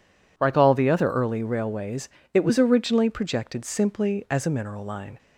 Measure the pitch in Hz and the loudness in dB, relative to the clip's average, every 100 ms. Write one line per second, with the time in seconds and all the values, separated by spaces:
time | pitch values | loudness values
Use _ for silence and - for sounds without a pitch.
0 | _ _ _ _ 135 147 139 135 131 175 | _ _ _ _ 0 6 6 6 2 2
1 | 170 127 120 113 113 117 110 107 101 127 | 0 0 -2 -2 -4 -4 -4 -6 -8 -10
2 | - _ _ 185 - 240 247 240 - 226 | -12 _ _ 0 2 2 4 4 2 0
3 | 226 - 196 123 110 120 - - 208 - | 0 -2 -4 -4 -6 -10 -8 -2 -2 0
4 | 208 202 - 139 170 139 104 104 101 104 | -4 -4 -4 -2 -2 -4 -4 -10 -8 -10
5 | 101 110 _ | -10 -16 _